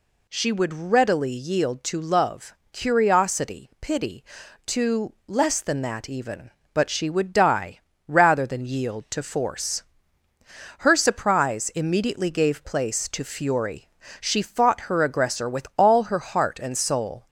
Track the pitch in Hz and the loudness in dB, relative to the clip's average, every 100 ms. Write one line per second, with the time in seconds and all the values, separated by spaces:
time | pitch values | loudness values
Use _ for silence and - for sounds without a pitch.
0 | _ _ _ - 226 202 175 156 175 240 | _ _ _ -6 -4 -2 -2 -4 2 4
1 | 233 165 135 123 143 190 139 127 - 165 | 4 2 0 -6 -2 0 0 -2 -6 -6
2 | 160 180 139 110 - _ _ - 247 233 | 0 2 2 -4 -18 _ _ -6 0 4
3 | 220 185 190 - 139 90 - _ - 302 | 6 4 4 -2 -6 -8 -16 _ -6 -4
4 | 135 85 _ - - - - 247 233 226 | -4 -10 _ -20 -20 -16 -6 -2 0 0
5 | 214 _ - 208 311 - - 139 127 113 | -4 _ -6 0 0 -2 -4 -4 -4 -6
6 | 123 131 113 110 127 _ _ 156 147 - | -8 -10 -8 -12 -14 _ _ -2 -2 -2
7 | 156 175 190 208 180 107 90 - _ _ | -2 -2 0 4 4 2 -4 -16 _ _
8 | - 151 175 143 131 127 127 131 123 107 | 0 6 6 6 0 -4 -4 -4 -4 -6
9 | - - 147 151 117 - - - _ _ | -8 -8 -4 -4 -4 -4 -6 -6 _ _
10 | _ _ _ _ _ - - - 277 330 | _ _ _ _ _ -20 -20 0 4 4
11 | 262 - 208 185 139 110 - 170 160 185 | 2 0 0 2 2 0 -6 -4 0 0
12 | 214 - 180 165 156 147 - 151 120 - | -2 -4 -4 2 2 0 -4 -4 -2 -4
13 | - - 139 - 143 127 110 76 _ _ | -6 -8 -10 -6 -2 0 -2 -8 _ _
14 | - - - 214 190 - 240 - - 175 | -20 -10 -2 -2 -2 2 2 2 -2 0
15 | 151 135 123 - 120 131 - - 208 233 | 2 2 -2 -2 -4 -6 -4 4 6 6
16 | 202 196 - 185 135 - 131 127 - 135 | 2 -6 -2 0 0 -2 -8 -4 -2 -2
17 | 104 110 _ | -2 -10 _